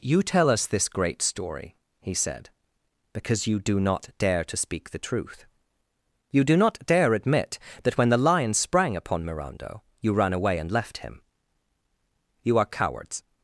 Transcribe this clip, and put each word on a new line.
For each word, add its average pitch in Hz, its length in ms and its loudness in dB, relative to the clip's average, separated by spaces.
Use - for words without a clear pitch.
"You 160 220 2
tell 170 260 4
us 113 160 2
this - 240 -2
great 87 320 -4
story," 85 540 -6
he 92 160 -6
said, - 340 -6
"because - 340 -2
you 107 140 0
do 98 180 0
not 95 400 0
dare 90 240 0
to - 140 -8
speak - 340 -8
the - 80 -10
truth. - 480 -8
You 139 100 4
do 156 140 4
not 214 280 2
dare 165 300 4
admit - 460 -2
that 123 120 0
when 120 120 4
the 120 100 4
lion 135 360 2
sprang 175 420 0
upon 82 280 -4
Mirando 76 580 -10
you 107 120 2
ran 98 200 4
away 92 260 0
and 80 120 -6
left 113 280 -4
him. 57 240 -14
You 117 160 2
are 104 80 2
cowards." - 580 -6